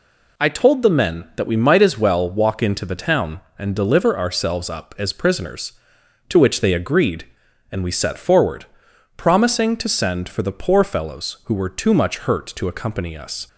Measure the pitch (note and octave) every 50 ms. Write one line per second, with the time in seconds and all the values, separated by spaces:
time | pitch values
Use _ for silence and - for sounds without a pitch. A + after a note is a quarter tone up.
0 | _ _ _ _ _ _ _ _ D3 D#3 D3 - - C4 D4 C4 A#3+ G#3+ E3+ C#3
1 | A2 E2+ E2 E2 E2+ - _ - - - A#2 A2 A#2 C#3 E3 G3 G#3 F#3 C#3 G#2+
2 | G#2+ G2+ F2+ F2 F2+ F2+ F#2 G#2 G#2+ A2 G#2+ - A#2+ G#2 G2 - G#2+ F2 F#2 -
3 | - - D#3+ C#3 F#2+ D#2+ D#2 F#2 _ _ _ - G2+ G2+ G2 G#2 G2 G2+ C3+ F3+
4 | - A#3+ - F#2+ F2+ F2+ - - - E2+ F2 F2+ E2 - E2 D#2+ - _ - -
5 | G#2 F#2+ - - - F3+ F3+ - F#2 C#2+ A#1+ - - - _ _ _ _ _ _
6 | _ _ _ _ _ _ - F3 C#3 A2+ - - - G2 F2+ F2 F2 - D3 F#3
7 | E3 G2+ E2 D#2+ - - _ _ _ _ _ _ _ _ - G2 F#2 F2+ - -
8 | - E2 - - - - F3+ F#3 A#2+ E2+ C#2+ - - _ _ _ _ _ _ _
9 | _ _ _ - - E3+ F3 G3 A3+ A#3+ - - A3+ A3+ A3+ A3+ - G#3+ - -
10 | - F#2 F2+ F2+ F2+ - - - F#2+ G2 F#2+ - - - F#3 G3+ F#3+ - - F2
11 | D#2+ D#2 C#2 C#2+ - - - _ _ - A2+ F#2+ F#2+ F2+ - - - G#3+ A3 D#3
12 | G2+ F2+ - - - - A2+ D#2+ - - - - G2+ F2+ - - - A#2 G2+ -
13 | F2 E2+ D#2+ D2+ C#2 - - - - _ _